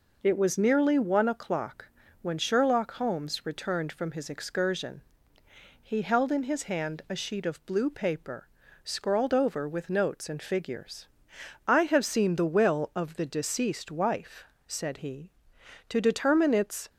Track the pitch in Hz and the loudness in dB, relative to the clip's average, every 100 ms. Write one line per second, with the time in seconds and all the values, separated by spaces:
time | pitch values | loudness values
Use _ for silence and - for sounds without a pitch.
0 | _ _ 196 196 190 196 220 277 285 294 | _ _ 0 2 2 4 4 4 4 2
1 | 190 196 226 226 - 165 117 - - _ | 2 2 2 -2 -4 -4 -4 -12 -20 _
2 | - _ 180 160 - 226 269 240 220 - | -20 _ -6 -4 0 2 4 2 0 -4
3 | 247 170 147 - 160 156 - 175 156 - | -2 -2 -4 -6 -8 -6 -4 -2 -4 -4
4 | 165 160 147 143 - - 185 185 127 143 | -6 -6 -10 -10 -6 0 0 0 -6 -12
5 | _ _ _ _ _ - - - - 220 | _ _ _ _ _ -20 -20 -20 -4 -4
6 | 175 233 262 285 254 302 - 175 156 156 | 2 2 2 0 -2 -4 -2 -2 -2 -6
7 | - 185 - 202 180 151 - 190 269 - | -8 -8 -6 -4 -4 -6 -4 -2 -2 -2
8 | 196 156 - 120 - _ - - - - | -2 -2 -8 -12 -14 _ -20 -16 -10 -6
9 | 196 202 254 262 269 151 147 170 165 190 | 0 2 4 2 2 -2 -4 -6 -2 0
10 | 180 - - 151 - 185 160 120 - - | 0 -2 -10 -10 -4 -4 -2 -10 -10 -18
11 | - _ _ - - - - 262 330 294 | -18 _ _ -18 -18 -8 2 4 6 2
12 | - 226 196 175 170 180 220 151 151 175 | 2 2 2 2 2 4 4 2 -2 -4
13 | 160 165 151 151 147 - 247 160 - 156 | -6 -6 -4 -4 -4 -2 -2 -2 -8 -2
14 | 208 - - - - _ _ - 156 131 | -2 -2 -8 -20 -20 _ _ -6 -6 -6
15 | 147 135 170 _ _ _ - - _ 233 | -8 -10 -14 _ _ _ -20 -20 _ 2
16 | 226 226 269 320 311 214 202 - - | 2 4 4 6 6 4 2 -6 -12